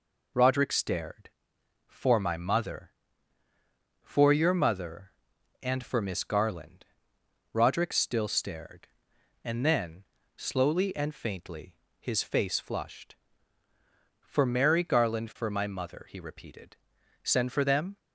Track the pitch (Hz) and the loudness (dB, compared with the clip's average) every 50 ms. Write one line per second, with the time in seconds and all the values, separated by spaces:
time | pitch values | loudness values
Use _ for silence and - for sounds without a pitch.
0 | _ _ _ _ _ _ _ 127 123 131 131 143 139 - - - - - 98 85 | _ _ _ _ _ _ _ 6 6 6 6 4 0 2 0 -4 0 0 -2 -2
1 | 80 78 - - - - _ _ _ _ _ _ _ _ _ _ _ _ - - | -2 -6 -12 -16 -20 -20 _ _ _ _ _ _ _ _ _ _ _ _ -20 -2
2 | - 131 120 107 98 90 85 85 87 92 104 117 107 95 80 - 85 - _ _ | 2 4 4 4 4 0 -2 -2 0 0 0 0 0 -2 -8 -10 -12 -18 _ _
3 | _ _ _ _ _ _ _ _ _ _ _ _ _ _ _ _ _ _ _ _ | _ _ _ _ _ _ _ _ _ _ _ _ _ _ _ _ _ _ _ _
4 | _ - - 143 143 143 143 151 160 175 190 180 151 120 101 90 90 82 82 90 | _ -2 4 6 6 6 6 4 2 2 2 2 2 0 0 0 -6 -8 -8 -12
5 | 95 - _ _ _ _ _ _ _ _ _ _ - 127 131 131 123 - - 117 | -16 -20 _ _ _ _ _ _ _ _ _ _ -4 -4 -4 -4 -4 -2 -2 -2
6 | 101 98 92 - - _ - 101 110 110 95 85 78 78 82 90 - _ _ _ | 0 -2 -4 -4 -4 _ 0 0 0 0 -4 -6 -12 -14 -20 -20 -20 _ _ _
7 | _ _ _ _ _ _ _ _ _ _ - 113 117 131 - 170 175 - - - | _ _ _ _ _ _ _ _ _ _ 2 4 4 4 4 2 -4 -2 -2 -2
8 | - - - 117 107 101 - - - 98 85 80 76 - - - - _ _ _ | -2 0 -2 -2 -2 0 -2 -4 -4 -4 -8 -8 -12 -14 -18 -20 -20 _ _ _
9 | _ _ _ _ _ _ _ _ _ 120 117 117 127 151 160 120 90 82 80 90 | _ _ _ _ _ _ _ _ _ -6 -4 -2 0 0 0 0 -2 -6 -10 -16
10 | - _ _ _ _ _ _ - - - - 127 131 147 160 180 196 202 - - | -20 _ _ _ _ _ _ -10 -10 -4 0 2 2 2 2 0 -2 -2 -2 -4
11 | 147 151 - - - 113 98 92 - - 85 78 - - _ _ _ _ _ _ | -4 -4 -6 -4 -4 -4 -4 -4 -8 -10 -10 -10 -10 -12 _ _ _ _ _ _
12 | _ - 113 - - - - 131 104 95 - - - - 117 92 78 - - - | _ -4 -2 -2 -4 0 0 0 0 0 -4 -6 -4 -4 -6 -6 -6 -8 -14 -20
13 | - _ - _ _ _ _ _ _ _ _ _ _ _ _ _ _ _ _ _ | -20 _ -20 _ _ _ _ _ _ _ _ _ _ _ _ _ _ _ _ _
14 | _ _ _ _ _ _ - - 139 123 123 123 135 151 160 170 175 - 143 120 | _ _ _ _ _ _ 0 2 2 2 2 2 2 2 2 0 0 2 2 2
15 | 120 113 113 110 113 110 - - 117 107 101 101 101 104 98 95 87 85 - - | 2 2 0 -2 -4 -6 -6 -6 -4 -2 -2 -2 -4 -4 -4 -6 -6 -8 -8 -14
16 | - - - 92 80 80 - - - 80 - - - - - _ _ _ _ _ | -14 -14 -14 -12 -12 -12 -12 -12 -18 -16 -16 -18 -20 -20 -20 _ _ _ _ _
17 | _ _ _ _ _ - - 127 123 123 - 147 139 139 139 147 170 190 202 _ | _ _ _ _ _ 0 0 0 0 0 0 0 2 2 0 0 -2 -6 -10 _
18 | _ _ | _ _